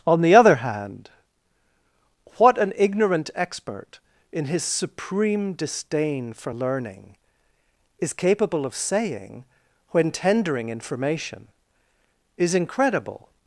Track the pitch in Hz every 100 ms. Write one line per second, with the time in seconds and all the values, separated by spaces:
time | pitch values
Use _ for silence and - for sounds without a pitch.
0 | - 170 165 214 226 135 123 104 101 98
1 | - _ _ _ _ _ _ _ _ _
2 | _ _ - - 240 240 202 - 196 202
3 | 208 170 151 - 175 - - 101 - -
4 | _ _ _ 165 139 165 - - 180 -
5 | - 190 214 208 196 175 151 - - 151
6 | 151 139 120 110 143 117 127 135 117 95
7 | 98 95 _ _ _ _ _ _ _ _
8 | 160 - 180 202 208 165 135 - - 196
9 | 220 107 95 110 - _ _ _ _ 175
10 | 160 - 180 220 180 131 113 117 - 123
11 | 135 160 - - - _ _ _ _ _
12 | _ _ _ - 175 180 170 - 269 185
13 | 104 101 _ _